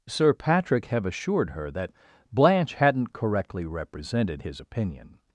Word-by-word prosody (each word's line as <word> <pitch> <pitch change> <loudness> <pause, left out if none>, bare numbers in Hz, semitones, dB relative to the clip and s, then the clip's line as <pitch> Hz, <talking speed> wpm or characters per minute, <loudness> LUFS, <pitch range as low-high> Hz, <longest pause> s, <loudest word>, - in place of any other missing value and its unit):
Sir 155 -2 +4
Patrick 155 -6 +1
have 120 -4 -2
assured 185 - -1
her 75 -2 -8
that - - -6 0.4
Blanche 165 -1 +5
hadn't 135 -4 +3
correctly 100 -5 -3
represented 80 +2 -4
his - - -10
opinion. 90 - -7
115 Hz, 135 wpm, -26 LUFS, 85-140 Hz, 0.4 s, Blanche